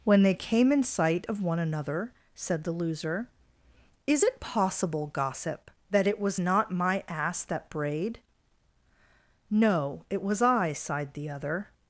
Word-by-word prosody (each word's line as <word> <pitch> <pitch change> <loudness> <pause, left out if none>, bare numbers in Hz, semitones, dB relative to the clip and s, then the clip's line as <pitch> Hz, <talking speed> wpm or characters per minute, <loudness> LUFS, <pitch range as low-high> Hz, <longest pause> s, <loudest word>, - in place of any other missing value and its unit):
When 205 -3 +7
they 195 -1 +6
came 235 +7 +4
in 285 -2 +5
sight 170 -7 +1
of 210 -2 -3
one 170 -2 0
another, 160 - -3 0.2
said 170 -4 -3
the 170 - -3
loser, 165 +5 -3 0.8
'Is 295 +5 +5
it - - +3
possible, 190 -7 -1
gossip, 140 +3 -4 0.2
that 200 -1 +4
it 205 +1 +1
was 200 -2 -1
not 185 +3 +2
my 185 +2 +1
ass 170 +1 -2
that 160 - -6
brayed?' 155 +9 -3 1.3
'No, 200 -11 +2
it 195 0 -2
was 205 +3 -1
I,' 235 -11 +4
sighed 145 0 -5
the 150 +1 -8
other. 150 +8 -5
180 Hz, 150 wpm, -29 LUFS, 155-205 Hz, 1.3 s, When